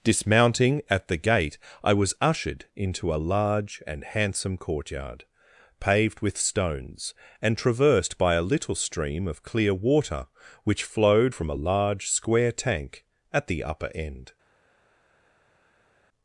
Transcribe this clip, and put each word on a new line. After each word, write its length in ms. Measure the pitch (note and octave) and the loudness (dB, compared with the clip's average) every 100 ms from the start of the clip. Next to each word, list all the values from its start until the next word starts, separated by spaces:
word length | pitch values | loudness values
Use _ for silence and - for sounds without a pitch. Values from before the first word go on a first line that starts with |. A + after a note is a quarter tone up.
Dismounting 760 | A#2 G#2+ G#2 A2 A#2+ A2+ B2+ C#3+ - | 2 2 4 6 6 4 2 2 0
at 180 | G2 - | -2 0
the 100 | D#2+ | -2
gate, 400 | A2 A2+ D2+ - - - | 2 2 0 -4 -20 -4
I 100 | - | 2
was 220 | G2+ G2 - | 2 2 0
ushered 460 | D3+ D#3+ - C2+ - | -2 0 -6 -8 -14
into 380 | - G2 F2+ F2 | -6 -4 -2 -2
a 40 | D#2 | -2
large 680 | D#2+ G2+ G#2 G#2 G2+ - | 0 0 0 0 -4 -12
and 180 | - D2 | -10 -10
handsome 540 | - A2 G#2 - G2 F#2 | -6 -2 -2 -2 -6 -6
courtyard 680 | - D2+ - C#2 C2 A#1+ - _ _ _ _ _ | -4 -6 -6 -10 -10 -14 -20 _ _ _ _ _
paved 400 | G2 G2+ A2 - | 0 2 2 0
with 160 | G#2 - | -6 -2
stones 760 | - - F2+ C#2+ B1+ F2+ - - - _ | -2 0 -2 -4 -8 -12 -14 -14 -20 _
and 160 | G#2+ A2+ | -2 0
traversed 600 | B2+ A#2 C#3+ A2 - - | 0 2 4 4 0 0
by 180 | F2+ | 2
a 60 | E2+ | 2
little 340 | F2+ D3 - | 2 -2 -2
stream 520 | G2+ - - D2 D2+ F#2+ | -6 -4 -4 -4 -4 -4
of 160 | D2 | -6
clear 300 | - A#2 G2+ | -4 0 2
water 540 | F#2+ A2 D3+ - C#2+ C2 _ - - | 2 2 2 0 -8 -8 _ -20 -6
which 220 | - G2+ | -2 -2
flowed 500 | - - G#2 G#2+ B2+ | -2 2 6 6 4
from 160 | - E2 | 0 -6
a 60 | |
large 560 | C#2 E2 G2 G2+ G2+ - | -2 0 0 0 -2 -4
square 420 | - - A2+ A#2+ | -4 0 2 2
tank 540 | - C3 E2+ C#2 - _ _ _ | -2 -4 -4 -6 -16 _ _ _
at 140 | D3 - | -6 -4
the 160 | E2 | -6
upper 300 | A#1 D#2 - | -4 -6 -8
end. 380 | - D2+ C2 C2 _ _ _ _ _ _ _ _ _ _ _ _ _ _ _ _ _ _ _ | -8 -10 -10 -18 _ _ _ _ _ _ _ _ _ _ _ _ _ _ _ _ _ _ _